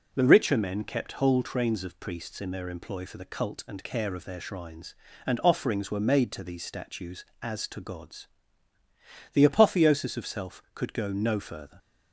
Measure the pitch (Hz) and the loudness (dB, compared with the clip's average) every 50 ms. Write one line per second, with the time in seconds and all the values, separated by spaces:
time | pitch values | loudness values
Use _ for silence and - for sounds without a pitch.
0 | _ _ _ 139 131 127 170 214 - - 147 117 101 92 92 104 107 - - 120 | _ _ _ 2 8 10 10 8 8 4 2 2 2 0 -2 -4 -6 -4 -6 -6
1 | - - - - 135 135 131 127 123 - - 127 123 117 110 95 92 90 - _ | -6 -6 -4 0 2 4 4 4 0 -2 -2 0 0 0 0 -2 -4 -8 -10 _
2 | - 107 90 85 - - - - 101 92 95 92 90 90 87 87 - - 101 90 | -8 -6 -6 -6 -8 -12 -10 -8 -6 -6 -4 -4 -6 -6 -8 -8 -8 -8 -8 -8
3 | 92 - - 90 92 _ - - 120 104 - - - - 107 95 - - - 120 | -8 -10 -10 -12 -12 _ -6 -4 -4 -4 -4 -10 -12 -12 -12 -12 -10 -6 -4 -4
4 | 107 101 92 90 - - 92 87 - - 104 92 85 82 80 82 82 - - _ | -4 -2 -4 -6 -8 -8 -10 -10 -8 -8 -8 -8 -8 -10 -12 -14 -16 -18 -20 _
5 | - - - - - - 123 - - 175 165 - - 123 107 101 98 - 107 104 | -20 -20 -20 -10 -4 -4 -2 4 4 4 4 4 0 -2 -2 -2 -2 -4 -4 -2
6 | 104 117 139 143 123 104 - - 95 87 87 87 - - - 95 - - - - | 0 2 2 2 2 0 -4 -10 -10 -10 -10 -10 -10 -10 -10 -10 -10 -10 -12 -10
7 | 92 87 90 - - _ _ _ - 117 110 104 - - - 107 90 - 92 82 | -10 -10 -10 -12 -16 _ _ _ -8 -8 -6 -6 -8 -8 -8 -10 -10 -10 -10 -10
8 | 80 - - - - _ _ _ _ _ _ _ _ _ _ _ _ _ _ _ | -12 -16 -18 -20 -20 _ _ _ _ _ _ _ _ _ _ _ _ _ _ _
9 | _ - - - - - _ 139 143 143 - - 220 - - 180 160 151 147 - | _ -20 -20 -20 -20 -2 _ 6 6 6 10 8 6 8 8 4 6 6 6 4
10 | - 120 - 117 - - - 110 95 90 - - _ _ _ - 127 120 - - | 0 -6 -6 -6 -8 -6 -6 -6 -6 -8 -10 -16 _ _ _ -6 -6 -4 -4 -4
11 | 107 101 98 98 107 117 110 104 - - 90 78 73 - - 92 _ _ _ _ | -4 -2 -2 0 0 0 0 -2 -4 -8 -12 -12 -12 -14 -18 -20 _ _ _ _
12 | _ _ | _ _